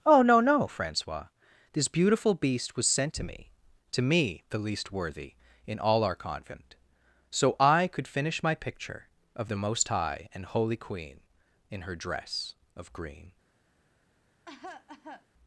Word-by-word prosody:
"Oh, 300 -4 +10
no 240 -1 +8
no, 285 +5 +4
Francois, - - -5 0.5
this 150 -4 +2
beautiful 205 - +3
beast 135 -8 -2
Was 120 -2 +2
sent 140 +3 +3
to - - -5
me, 90 - -15 0.4
to - - 0
me 130 - +2
the 110 - -5
least 105 -2 -5
Worthy 75 -8 -8 0.3
in 105 +1 -7
all 110 +1 +3
our 105 - -1
convent, - - -12 0.6
so - - +2
I 155 +6 +7
Could 145 -7 -7
finish 155 +4 -3
my 160 -1 +2
picture 160 - -11 0.3
of 115 -2 -7
the 105 - -4
Most 105 +3 0
High - - -3
And 95 0 -12
Holy 115 +2 -1
Queen, 80 -11 -12 0.5
In 100 -3 -10
her 90 0 -9
dress 80 - -6 0.2
of - - -17
green. 85 +3 -14
115 Hz, 145 wpm, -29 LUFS, 95-160 Hz, 0.6 s, Oh